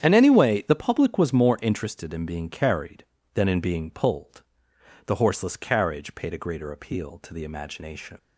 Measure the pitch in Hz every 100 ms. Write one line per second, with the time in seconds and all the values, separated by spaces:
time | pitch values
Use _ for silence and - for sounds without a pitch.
0 | 156 214 277 254 127 104 - 151 - -
1 | 269 - 147 127 123 117 113 104 - -
2 | 80 82 82 85 80 - 135 85 73 -
3 | _ _ _ - 98 90 90 85 80 -
4 | 131 73 - - _ _ _ _ _ -
5 | - 98 110 - 92 - - 117 90 73
6 | 71 - 85 80 87 80 73 73 - 92
7 | 73 85 - 82 76 76 73 - 78 76
8 | - - _